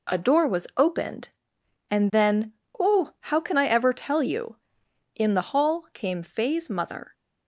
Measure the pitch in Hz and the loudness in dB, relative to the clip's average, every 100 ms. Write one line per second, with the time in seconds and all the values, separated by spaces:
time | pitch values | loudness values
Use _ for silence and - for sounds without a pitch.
0 | - 185 190 311 311 180 - - 320 339 | -4 -2 2 2 2 -2 -2 2 2 2
1 | - - - _ _ _ _ _ _ 208 | -6 -10 -16 _ _ _ _ _ _ 0
2 | 202 214 208 208 220 _ _ - 381 403 | 2 4 2 2 -4 _ _ -2 2 2
3 | 294 _ - 311 320 294 277 233 254 247 | 0 _ -2 -2 0 0 2 2 2 -2
4 | - 302 247 120 - - _ _ _ _ | -2 -2 0 -4 -6 -14 _ _ _ _
5 | _ - 214 196 - 277 294 339 _ - | _ -2 0 0 0 0 0 0 _ -8
6 | 190 180 170 - 247 330 - 185 170 - | -6 -6 -6 -4 -2 -2 -4 -6 -6 -10
7 | - _ _ _ | -14 _ _ _